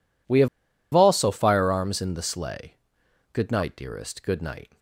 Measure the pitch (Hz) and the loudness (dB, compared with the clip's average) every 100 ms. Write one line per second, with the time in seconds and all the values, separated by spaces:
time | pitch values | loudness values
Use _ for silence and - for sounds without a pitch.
0 | _ _ _ 131 131 _ _ _ _ 165 | _ _ _ 2 2 _ _ _ _ 4
1 | 196 - 110 - 107 101 92 95 95 98 | 6 4 -2 2 2 4 2 0 -2 -4
2 | 92 85 - 90 71 - - _ _ _ | -6 -6 -8 -8 -8 -10 -16 _ _ _
3 | _ _ _ - 101 113 80 - 65 50 | _ _ _ -6 -2 -2 -4 -8 -12 -12
4 | - - - 87 80 62 - _ | -14 -10 -6 -4 -6 -10 -18 _